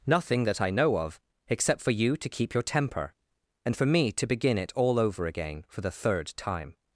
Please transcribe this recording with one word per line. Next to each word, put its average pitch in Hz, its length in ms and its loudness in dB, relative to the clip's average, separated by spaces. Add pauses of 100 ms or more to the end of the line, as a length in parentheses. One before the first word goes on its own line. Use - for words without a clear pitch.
Nothing 135 380 2
that 104 140 0
I 95 120 2
know 120 260 2
of, 80 220 -4 (280)
except - 320 0
for - 120 0
you 117 260 2
to - 120 -8
keep - 260 -2
your 120 80 2
temper, 131 500 -2 (500)
and 120 140 0
for 135 80 2
me 147 280 4
to - 120 -2
begin 120 320 2
it 92 180 -4
all 123 220 2
over 101 300 0
again 78 400 -6
for - 140 -10
the 92 100 -2
third 90 440 -2
time. 82 400 -8 (200)